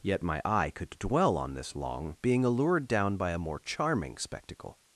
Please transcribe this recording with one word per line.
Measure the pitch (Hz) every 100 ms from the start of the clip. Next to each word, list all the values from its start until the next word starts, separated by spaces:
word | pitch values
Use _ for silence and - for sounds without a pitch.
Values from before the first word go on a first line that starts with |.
Yet | - 95
my | 85 78
eye | - 104 78
could | - - -
dwell | 95 139 180 82
on | 67
this | 67 -
long, | 71 67 62 80 -
being | 123 123
allured | 127 120 151 175 131
down | 110 101 98
by | 90
a | 85
more | 80 76
charming | - - 156 131 69 -
spectacle. | - - - - - - _